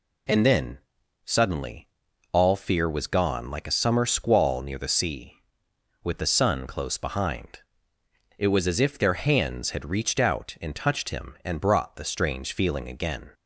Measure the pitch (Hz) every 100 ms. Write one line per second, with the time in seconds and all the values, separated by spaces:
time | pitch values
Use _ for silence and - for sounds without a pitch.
0 | _ _ - 214 120 101 62 65 _ _
1 | _ _ - - 110 78 65 73 _ _
2 | _ _ _ 87 90 98 - 87 82 76
3 | - 92 85 62 60 73 - - 117 120
4 | 120 - - 107 73 64 67 67 71 -
5 | 87 67 58 _ _ _ _ _ _ _
6 | 87 82 76 - 123 69 65 - 67 -
7 | 64 101 92 64 - - _ _ _ _
8 | _ _ _ - 101 98 90 87 139 -
9 | 101 92 127 139 71 62 58 73 73 98
10 | - - 117 62 - - 82 - - -
11 | - - - - - 80 98 98 - -
12 | - - 82 65 65 - 92 71 62 64
13 | 80 64 57 _